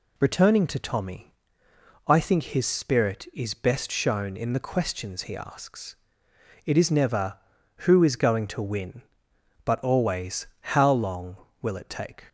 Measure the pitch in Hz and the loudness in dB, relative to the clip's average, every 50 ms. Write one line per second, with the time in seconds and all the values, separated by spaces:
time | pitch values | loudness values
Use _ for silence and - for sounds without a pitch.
0 | _ _ _ _ 143 135 - - 180 208 220 214 180 - - - - - - 113 | _ _ _ _ 0 0 4 4 6 6 6 4 2 2 -2 -6 -6 -4 -4 -4
1 | 95 92 90 - - _ _ _ _ _ _ _ _ _ _ _ _ - _ _ | -4 -6 -10 -12 -16 _ _ _ _ _ _ _ _ _ _ _ _ -20 _ _
2 | _ - 147 165 - - 190 165 - - - 135 123 - - - - - 139 120 | _ 4 4 4 4 2 0 0 0 -2 -4 -2 -2 -2 -4 -4 -2 0 2 2
3 | 110 101 95 - - - _ 180 120 107 - _ - 127 123 - - - - - | 2 2 -2 -6 -14 -14 _ -8 -6 -6 -8 _ 0 0 0 0 -4 -6 -6 -2
4 | - 131 110 101 101 98 95 - 113 120 120 131 - - - 180 165 - - - | -2 0 0 0 -4 -6 -6 -6 -4 -4 -4 -4 -4 -2 -4 -2 -2 -2 -6 -8
5 | - 101 92 - - - 98 - - - - - - - - - - - - _ | -10 -10 -10 -10 -8 -8 -10 -10 -10 -12 -14 -16 -18 -16 -16 -16 -16 -16 -18 _
6 | _ _ _ _ _ _ _ _ _ _ - _ _ - 143 156 175 - 156 147 | _ _ _ _ _ _ _ _ _ _ -20 _ _ 2 4 4 4 4 4 2
7 | 139 120 120 104 95 95 - _ _ _ _ _ _ _ _ - - 175 185 185 | 2 2 0 -2 -2 -4 -6 _ _ _ _ _ _ _ _ -4 4 4 6 6
8 | 170 151 123 - - 120 113 113 107 101 - - 104 98 104 101 92 90 - 120 | 6 4 2 2 2 2 2 0 -2 -4 -6 -6 -6 -4 -4 -4 -6 -8 -12 -16
9 | _ _ _ _ _ _ _ _ _ _ _ _ _ - 113 - - 127 127 131 | _ _ _ _ _ _ _ _ _ _ _ _ _ -2 -2 0 2 2 2 4
10 | 117 104 92 90 92 92 - - - - _ _ - - - 147 139 143 139 120 | 2 2 0 -2 -4 -6 -8 -10 -10 -12 _ _ -10 0 2 4 6 6 4 2
11 | 110 95 92 87 92 90 92 - - _ _ _ - 113 95 92 - _ - - | 0 -2 -4 -6 -10 -12 -14 -16 -20 _ _ _ -6 -6 -6 -6 -10 _ -10 -10
12 | 104 - - - - - | -10 -12 -12 -20 -20 -20